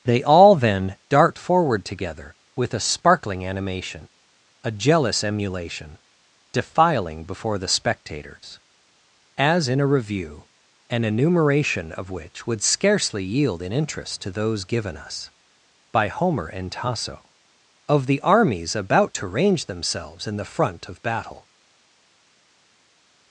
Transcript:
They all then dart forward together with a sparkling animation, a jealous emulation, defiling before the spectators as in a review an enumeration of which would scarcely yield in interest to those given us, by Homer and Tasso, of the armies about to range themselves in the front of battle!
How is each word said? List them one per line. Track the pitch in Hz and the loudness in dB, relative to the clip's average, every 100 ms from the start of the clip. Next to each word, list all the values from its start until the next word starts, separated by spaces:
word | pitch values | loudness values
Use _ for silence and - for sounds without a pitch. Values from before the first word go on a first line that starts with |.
They | 123 120 | 2 2
all | 143 160 202 | 6 10 10
then | 180 120 98 95 - _ | 8 4 2 -2 -8 _
dart | 139 165 - | 4 4 2
forward | - 180 160 110 | 0 2 2 0
together | - 95 90 76 73 - _ | -4 -8 -8 -8 -18 -20 _
with | - 123 | -6 -4
a | 120 | -2
sparkling | - - 175 180 107 92 | -4 2 4 4 0 -6
animation, | 92 95 98 92 - 82 78 _ _ _ _ _ | -4 -4 -4 -6 -8 -14 -20 _ _ _ _ _
a | 117 | -8
jealous | 104 123 165 120 - | 0 4 4 2 -2
emulation, | 104 104 101 92 82 - 80 82 _ _ _ _ _ | -2 -2 -4 -4 -8 -12 -14 -20 _ _ _ _ _
defiling | - - - 165 135 87 78 | -6 -2 4 4 4 -2 -8
before | 80 95 113 104 | -10 -8 -4 -4
the | 90 | -2
spectators | - 120 107 - 78 71 - - - _ _ _ _ _ _ _ - | -2 0 -4 -6 -12 -14 -20 -20 -20 _ _ _ _ _ _ _ 0
as | 139 175 127 | 2 2 0
in | 135 | 0
a | 139 | 2
review | 139 104 101 78 78 - _ _ _ _ | 0 0 -6 -6 -14 -20 _ _ _ _
an | 120 | -2
enumeration | 113 107 151 175 151 139 143 101 80 | 0 2 2 4 4 2 0 -4 -8
of | - 92 | -10 -10
which | 92 78 - | -10 -12 -10
would | - 110 | -6 -2
scarcely | - - 196 208 - 104 | -2 0 2 2 0 -4
yield | 95 123 143 85 | -4 0 0 -2
in | 90 | -4
interest | 120 156 - - - | -2 -2 -6 -10 -10
to | 101 | -8
those | 98 110 110 | -4 -2 -2
given | 95 117 101 73 | -2 -4 -4 -10
us, | - - - _ _ _ _ _ _ | -12 -14 -14 _ _ _ _ _ _
by | 113 104 | 0 0
Homer | - 180 139 80 | 0 0 0 -4
and | 95 92 | -8 -10
Tasso, | - 123 117 - 69 _ _ _ _ _ _ - | -6 -6 -6 -8 -12 _ _ _ _ _ _ 0
of | 147 127 | 0 2
the | 139 | 0
armies | - 208 190 92 82 | 4 4 4 0 -4
about | 110 98 160 208 | -6 2 2 2
to | - 92 | -4 -6
range | 104 202 180 | 0 2 0
themselves | - 90 80 98 78 85 110 | -4 -8 -6 -6 -10 -12 -8
in | 104 | -6
the | |
front | 95 - 135 85 - | -6 -2 -2 -2 -16
of | 92 | -8
battle! | 117 113 95 69 _ _ _ _ _ _ _ _ _ _ _ _ _ _ _ _ _ _ _ | -6 -6 -6 -18 _ _ _ _ _ _ _ _ _ _ _ _ _ _ _ _ _ _ _